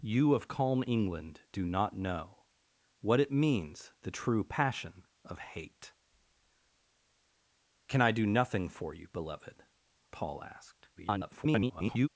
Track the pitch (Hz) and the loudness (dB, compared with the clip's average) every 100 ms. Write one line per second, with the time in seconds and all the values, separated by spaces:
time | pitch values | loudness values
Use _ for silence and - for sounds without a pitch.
0 | 110 117 147 135 - - 131 131 123 117 | 2 4 6 4 2 -2 0 2 2 2
1 | 98 82 78 73 _ - 87 90 104 95 | 2 -2 -8 -16 _ -4 0 2 0 0
2 | 95 87 80 - _ _ _ _ _ _ | -2 -2 -6 -16 _ _ _ _ _ _
3 | 104 123 139 139 151 120 78 73 - _ | 2 2 4 2 4 2 -2 -12 -18 _
4 | - - - 113 92 - 139 - 82 95 | -10 -4 0 2 0 0 0 -2 -10 -16
5 | _ _ - 85 - 85 78 _ - _ | _ _ -14 -14 -10 -12 -12 _ -20 _
6 | _ _ _ _ _ _ _ _ _ _ | _ _ _ _ _ _ _ _ _ _
7 | _ _ _ _ _ _ _ _ - 131 | _ _ _ _ _ _ _ _ -2 4
8 | 120 110 107 110 127 104 87 - 82 80 | 4 4 4 4 2 -2 -4 -6 -8 -8
9 | 80 87 78 76 - - - _ _ _ | -10 -8 -8 -8 -14 -20 -20 _ _ _
10 | _ - 76 71 - - - _ - - | _ -8 -8 -8 -12 -18 -20 _ -20 -10
11 | - 101 90 - 151 113 127 - 95 117 | -4 -4 -4 -4 0 2 0 -2 -4 0
12 | 135 | 0